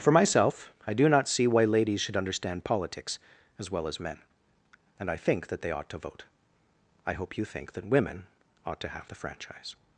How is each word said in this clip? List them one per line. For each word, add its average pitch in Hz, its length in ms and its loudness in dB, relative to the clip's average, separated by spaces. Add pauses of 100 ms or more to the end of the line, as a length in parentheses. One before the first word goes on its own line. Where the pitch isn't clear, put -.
For 147 100 6
myself 156 600 4 (160)
I 107 80 -4
do 131 120 4
not 143 220 4
see - 160 2
why 113 200 6
ladies 107 360 2
should 101 160 -4
understand 92 460 -4
politics - 560 -4 (400)
as 95 100 -10
well 85 180 -4
as 76 120 -8
men; 80 180 -8 (840)
and 92 120 -4
I 82 40 -2
think 87 340 -2
that - 120 -8
they 87 80 -6
ought 73 200 -6
to 82 100 -12
vote. - 240 -14 (800)
I 87 80 -4
hope 87 240 -8
you 107 80 -4
think - 280 -14
that 92 120 -10
women 101 380 0 (420)
ought 82 140 -6
to - 80 -10
have 80 240 -14
the - 80 -16
franchise. - 580 -14 (220)